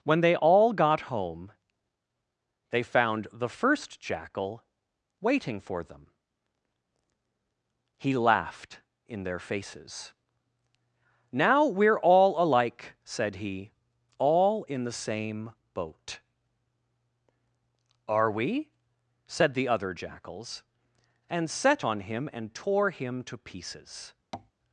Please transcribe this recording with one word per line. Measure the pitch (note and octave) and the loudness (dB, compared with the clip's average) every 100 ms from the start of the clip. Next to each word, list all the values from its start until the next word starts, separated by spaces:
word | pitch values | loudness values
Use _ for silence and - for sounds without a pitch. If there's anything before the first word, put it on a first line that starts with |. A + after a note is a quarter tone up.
When | - D#3+ | 2 4
they | E3+ | 4
all | E3+ D#3 F#3+ A3+ | 4 6 6 4
got | G#3 D#3 D#3 | 4 2 2
home, | - A#2 F2+ E2 F#2+ _ _ _ _ _ _ _ _ _ _ _ _ | -2 -6 -6 -8 -16 _ _ _ _ _ _ _ _ _ _ _ _
they | A#2+ | -4
found | A#2 B2+ A#2 A2 G#2 | 0 0 2 -2 -6
the | A2+ A#2 | -8 -8
first | - B3 D4 - - | -2 0 0 -4 -16
Jackal | - F2 E2 - G2 A2+ _ _ _ _ _ _ | -6 -6 -6 -6 -6 -8 _ _ _ _ _ _
waiting | G#3+ C#4 - G#2 | -2 -2 -2 -8
for | - F2+ | -6 -8
them. | E2 C#2+ C#2 _ _ _ _ _ _ _ _ _ _ _ _ _ _ _ _ _ _ _ | -8 -16 -20 _ _ _ _ _ _ _ _ _ _ _ _ _ _ _ _ _ _ _
He | C#3 C3 | 0 2
laughed | A#2 G#2 E2 - - - _ _ | 4 4 2 -12 -20 -20 _ _
in | _ G#2+ | _ -8
their | F#2 F2+ | -6 -8
faces. | - G#2 F#2+ D2 - - - _ _ _ _ _ _ _ _ _ _ _ _ | -6 -6 -6 -16 -16 -16 -18 _ _ _ _ _ _ _ _ _ _ _ _
"Now | B2 F#3 C#4 D4+ | 2 4 6 4
we're | F#3 G#3 G#3+ | 4 4 4
all | E3+ F#3 G3 D#3+ | 6 8 6 4
alike," | E3+ B2 A#2+ - - _ | 4 4 2 -4 -20 _
said | - - G#2+ | -12 -4 -4
he, | F#2+ G#2 F#2+ G2 _ _ _ _ _ | -4 -8 -8 -12 _ _ _ _ _
"all | C3+ E3+ F#3+ G#3+ | 2 4 4 0
in | - C3+ | -6 -6
the | A#2+ A2+ | -6 -6
same | - G#2+ A2 G#2+ A2+ - _ | -6 -4 -6 -8 -12 -16 _
boat." | - E2 - - - _ _ _ _ _ _ _ _ _ _ _ _ _ _ _ _ _ _ - | -8 -8 -10 -16 -16 _ _ _ _ _ _ _ _ _ _ _ _ _ _ _ _ _ _ -2
"Are | G#2+ A2 | 0 2
we?" | G#2 B2+ C4 D#4 _ _ _ _ _ _ | 0 -2 -4 -8 _ _ _ _ _ _
said | - D#3+ | 0 2
the | B2+ B2+ | 2 0
other | A2+ F#2+ | 0 -2
Jackals, | F2 F2+ D#2+ - F2 A#2 - _ _ _ _ _ _ _ | -8 -12 -14 -16 -14 -14 -16 _ _ _ _ _ _ _
and | E3+ D#3+ | -4 -4
set | - C4 D4 | 2 2 2
on | A#2+ G#2+ | 0 -4
him | F#2+ A2+ D3+ | -4 -6 -6
and | A#2 A2 | -10 -12
tore | - - G3 G3+ | -8 -2 0 0
him | - B2+ B2+ | -2 -8 -8
to | A#2+ A#2+ | -10 -14
pieces. | - F#2 - D2+ D2 - - _ _ - _ _ _ | -14 -14 -14 -16 -16 -18 -18 _ _ -18 _ _ _